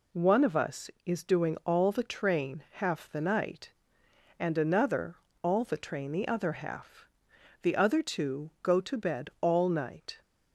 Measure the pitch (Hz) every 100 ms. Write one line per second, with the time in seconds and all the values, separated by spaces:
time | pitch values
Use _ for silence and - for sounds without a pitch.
0 | _ 175 175 220 285 156 127 - - _
1 | - 175 - 180 165 - - 170 190 214
2 | 233 - 202 165 135 143 - - 190 156
3 | - 151 160 208 - - - _ _ _
4 | _ _ _ _ 170 160 156 185 262 151
5 | 170 - _ _ 175 202 247 - - 147
6 | 139 160 - 226 175 139 147 - - -
7 | - _ _ _ - _ 180 - 208 311
8 | - - 143 135 151 _ - 180 185 254
9 | 185 127 143 _ 170 170 180 165 131 -
10 | - - _ _ _